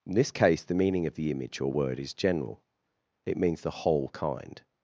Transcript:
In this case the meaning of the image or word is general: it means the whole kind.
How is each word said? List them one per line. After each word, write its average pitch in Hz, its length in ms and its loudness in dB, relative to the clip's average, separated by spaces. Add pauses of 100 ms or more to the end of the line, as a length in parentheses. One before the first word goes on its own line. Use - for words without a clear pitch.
In 92 80 -6
this 113 180 2
case 85 320 4
the - 100 -4
meaning 92 320 2
of 76 100 -4
the 78 160 -2
image 67 300 -6
or 67 100 0
word 67 300 0
is 71 140 -8
general: 78 500 -2 (600)
it - 120 -2
means 85 260 0
the 82 80 -2
whole 73 400 0
kind. - 540 -6 (220)